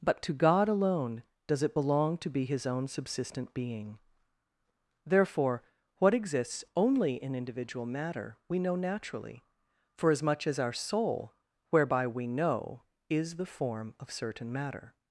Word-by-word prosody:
But 180 - +2
to 170 - -1
God 165 +8 +6
alone 180 - +1 0.2
does 150 -1 +1
it 150 - +1
belong 150 +2 +3
to 180 - -5
be 135 -4 -1
His 135 -1 -2
own 130 +1 -1
subsistent 130 -2 -6
being. 110 -4 -7 1.1
Therefore 150 -10 +4 0.3
what 190 +3 +7
exists 195 - -1
only 235 - +4
in 135 0 -5
individual 125 -1 -6
matter 135 -2 -6
we 175 - -1
know 180 0 +1
naturally, 185 +4 -5 0.5
forasmuch 150 -2 +3
as 150 - 0
our 125 -4 0
soul, 215 - -1 0.4
whereby 140 -6 +5
we 120 0 -4
know, 130 -2 -1 0.3
is 160 +1 -1
the 185 - -3
form 110 -9 -5
of 135 - -14
certain 115 +1 -6
matter. 140 0 -6
145 Hz, 145 wpm, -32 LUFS, 125-170 Hz, 1.1 s, what